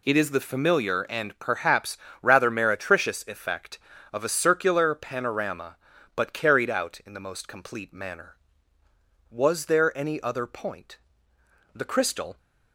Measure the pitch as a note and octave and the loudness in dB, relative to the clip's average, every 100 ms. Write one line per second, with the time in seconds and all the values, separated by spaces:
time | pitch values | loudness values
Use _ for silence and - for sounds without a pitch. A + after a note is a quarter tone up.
0 | - D3 C#3+ C#3 - C3+ D#3 E3 G2+ F#2 | 4 4 4 0 -2 -2 2 2 2 -2
1 | - A2+ G#2+ - - A#2+ E3 B2 - - | -4 -6 -8 -8 -4 0 2 2 0 -12
2 | - - A#2 C3+ A#2+ A2+ A2 G#2 - G3 | -16 -2 6 6 6 2 2 0 2 2
3 | A#2+ - - G2+ - F2 - - - - | 2 -4 -12 -10 -6 -8 -10 -20 -20 -20
4 | - G#2+ A2 - E3+ F3+ F#3 E3+ E3 D3+ | -12 -8 -4 2 2 2 2 2 2 -2
5 | - C3 B2 G#2+ G2+ F2 E2+ - _ - | -8 -6 -4 -2 -4 -6 -12 -18 _ -20
6 | - - A#2 - D3+ C3+ A#2 G#2 E2+ - | -10 -4 -4 2 4 4 4 -2 -6 -10
7 | - G2+ F#2+ F#2 - G#2 F2 A#2+ F#2+ F#2 | -16 -12 -12 -12 -14 -16 -14 -14 -14 -12
8 | F#2+ E2+ D#2+ _ _ _ _ _ _ _ | -12 -12 -16 _ _ _ _ _ _ _
9 | _ _ _ A#2 C#3+ E3+ - D#3 D#3+ C#3 | _ _ _ 2 2 2 0 2 2 0
10 | D3 D#3 A#2+ B2 A#2+ - - - - - | -6 -4 -4 -4 -6 -8 -10 -10 -18 -20
11 | _ _ _ _ _ _ _ A2+ B2+ - | _ _ _ _ _ _ _ -12 -2 0
12 | C4 - E2 - _ _ _ | 0 -4 -8 -12 _ _ _